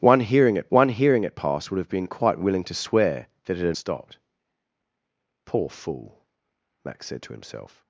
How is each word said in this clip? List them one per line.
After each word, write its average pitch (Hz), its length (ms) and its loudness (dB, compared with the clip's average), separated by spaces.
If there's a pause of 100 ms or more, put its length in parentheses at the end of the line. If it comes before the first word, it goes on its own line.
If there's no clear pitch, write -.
One 127 200 6
hearing 120 360 4
it - 140 -6
one 127 200 6
hearing 123 340 2
it - 100 -8
pass 73 360 -4
would 95 80 -4
have 90 100 -6
been 92 200 -4
quite - 300 -2
willing 92 280 -2
to - 80 -12
swear 87 540 0 (180)
that 90 120 -4
it 87 80 -4
had 82 120 -2
stopped. - 420 -10 (1300)
"Poor 87 240 -2
fool," - 560 -12 (580)
Max - 240 -14
said 64 160 -12
to - 100 -18
himself. 52 460 -18 (100)